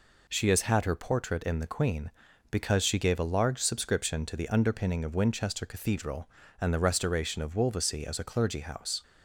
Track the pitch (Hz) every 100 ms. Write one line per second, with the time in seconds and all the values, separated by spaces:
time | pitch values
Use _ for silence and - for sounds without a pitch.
0 | _ _ _ - 104 95 - 110 95 82
1 | - 127 - 85 87 80 80 - 147 80
2 | 80 _ - _ _ 104 - 98 - 101
3 | 90 87 85 92 120 127 - 120 - 92
4 | - 80 78 80 82 110 113 - 95 85
5 | 80 85 110 - 101 - - - - 98
6 | 78 71 - - - - 92 82 90 90
7 | 90 85 80 - 76 92 123 101 - 76
8 | 71 - - - 110 78 71 - - -
9 | - _